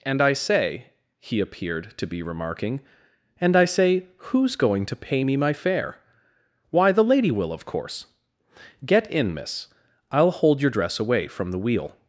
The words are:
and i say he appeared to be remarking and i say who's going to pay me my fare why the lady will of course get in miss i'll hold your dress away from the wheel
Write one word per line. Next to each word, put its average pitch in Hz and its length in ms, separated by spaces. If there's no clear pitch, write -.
and 135 160
i 139 140
say 120 600
he 113 200
appeared 87 600
to 98 80
be 85 160
remarking 85 580
and 180 160
i 180 100
say 185 420
who's 262 380
going 98 320
to - 80
pay 135 280
me 135 140
my 143 160
fare 156 480
why 185 220
the 214 120
lady 233 280
will 92 200
of 80 140
course - 400
get 214 260
in 113 220
miss - 340
i'll 160 220
hold 151 300
your 143 80
dress 95 300
away 107 280
from 90 240
the 92 60
wheel 101 380